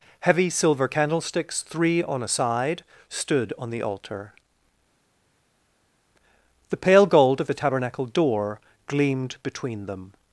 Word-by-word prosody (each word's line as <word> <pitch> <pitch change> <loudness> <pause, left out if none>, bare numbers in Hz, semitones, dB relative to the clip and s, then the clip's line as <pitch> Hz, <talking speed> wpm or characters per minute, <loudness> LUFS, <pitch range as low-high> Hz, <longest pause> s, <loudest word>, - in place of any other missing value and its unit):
Heavy 180 0 +3
silver 150 -5 +2
candlesticks, 155 +3 -2
three 170 +1 0
on 135 -7 -5
a - - -8
side, 125 +9 -1 0.3
stood - - -2
on 125 -2 -9
the 115 0 -6
altar. 100 0 -8 2.4
The - - -2
pale 195 +2 +7
gold 135 -6 +5
of 160 - -3
the 140 - -1
tabernacle 130 -2 -2
door 110 -6 -1 0.3
gleamed 135 -3 -1
between 120 -7 -8
them. 95 -1 -12
135 Hz, 120 wpm, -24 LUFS, 115-160 Hz, 2.4 s, pale